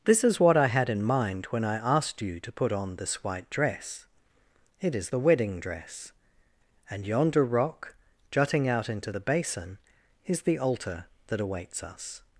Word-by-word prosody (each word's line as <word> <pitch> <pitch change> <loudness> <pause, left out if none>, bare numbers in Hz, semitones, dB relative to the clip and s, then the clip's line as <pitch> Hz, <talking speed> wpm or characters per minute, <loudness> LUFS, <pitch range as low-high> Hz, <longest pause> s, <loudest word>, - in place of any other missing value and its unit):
This 220 +1 +7
is 230 -6 +5
what 170 -2 +8
I 145 - +7
had 130 0 +2
in 105 -3 -1
mind 110 -6 0
when 115 -2 -1
I 105 0 -1
asked 125 +2 +1
you 90 -5 -6
to 120 - -11
put 125 -4 -1
on 100 -2 -4
this 95 -1 -4
white 95 -2 -6
dress; - - -2 0.7
it 180 -3 -1
is - - -5
the 130 - -2
wedding 120 - +4
dress; 85 - -10 0.8
and 100 0 -8
yonder 150 +8 +3
rock 125 +5 -1 0.3
jutting 140 -1 +2
out 120 -2 0
into 110 -1 -6
the 100 -2 -6
basin 100 - -2 0.5
is 175 -3 -1
the 170 -2 +2
altar 100 -9 -3 0.2
that 110 - -3
awaits 95 -4 -5
us." - - -11
120 Hz, 175 wpm, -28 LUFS, 100-145 Hz, 0.8 s, what